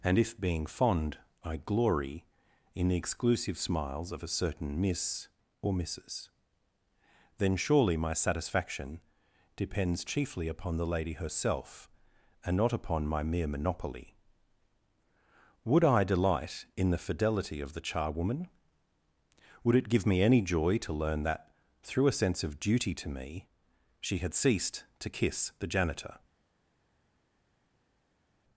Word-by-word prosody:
And 90 Hz, 0 st, +4 dB
if, 115 Hz, -1 st, +2 dB
being 85 Hz, -5 st, -1 dB
fond, 75 Hz, -1 st, +1 dB, 0.2 s
I 80 Hz, 0 st, -5 dB
glory 85 Hz, -10 st, 0 dB, 0.5 s
in 90 Hz, -, 0 dB
the 90 Hz, -, +3 dB
exclusive 110 Hz, +1 st, +1 dB
smiles 80 Hz, -1 st, -3 dB
of -, -, -8 dB
a -, -, -6 dB
certain 80 Hz, -2 st, -2 dB
Miss, 95 Hz, -3 st, 0 dB, 0.3 s
or 100 Hz, -, 0 dB
Missus, 90 Hz, -4 st, -5 dB, 1.1 s
then 95 Hz, -1 st, +3 dB
surely 110 Hz, -, +4 dB
my 80 Hz, 0 st, -1 dB
satisfaction 80 Hz, -2 st, -1 dB, 0.5 s
depends 90 Hz, -3 st, -1 dB
chiefly 130 Hz, -, -2 dB
upon 85 Hz, +1 st, -4 dB
the 85 Hz, 0 st, -1 dB
lady 85 Hz, -1 st, -2 dB
herself, 80 Hz, -2 st, -3 dB, 0.6 s
and 90 Hz, 0 st, 0 dB
not 115 Hz, +4 st, +3 dB
upon 80 Hz, -9 st, -2 dB
my 75 Hz, 0 st, -1 dB
mere 80 Hz, +1 st, -1 dB
monopoly. 70 Hz, -3 st, -4 dB, 1.5 s
Would 160 Hz, +9 st, +6 dB
I 130 Hz, -11 st, +7 dB
delight 95 Hz, -1 st, +1 dB
in 95 Hz, -1 st, +2 dB
the 85 Hz, -, +2 dB
fidelity 100 Hz, -10 st, -1 dB
of 70 Hz, -, -9 dB
the -, -, -8 dB
charwoman? 85 Hz, -, -2 dB, 1.2 s
Would 120 Hz, 0 st, +5 dB
it 125 Hz, -3 st, +4 dB
give 115 Hz, -3 st, +3 dB
me 95 Hz, -2 st, +5 dB
any 120 Hz, +3 st, +8 dB
joy 90 Hz, +2 st, +2 dB
to 80 Hz, -, -5 dB
learn 75 Hz, 0 st, -1 dB
that, 80 Hz, 0 st, -3 dB, 0.3 s
through 135 Hz, +2 st, +3 dB
a 135 Hz, -, +3 dB
sense 90 Hz, -1 st, +1 dB
of 75 Hz, -1 st, -5 dB
duty 105 Hz, -1 st, +2 dB
to -, -, -7 dB
me, 70 Hz, +7 st, -10 dB, 0.5 s
she -, -, -2 dB
had -, -, -4 dB
ceased -, -, +2 dB
to -, -, -7 dB
kiss -, -, -1 dB
the -, -, -4 dB
janitor? -, -, -1 dB
90 Hz, 135 wpm, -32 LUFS, 80-100 Hz, 1.5 s, any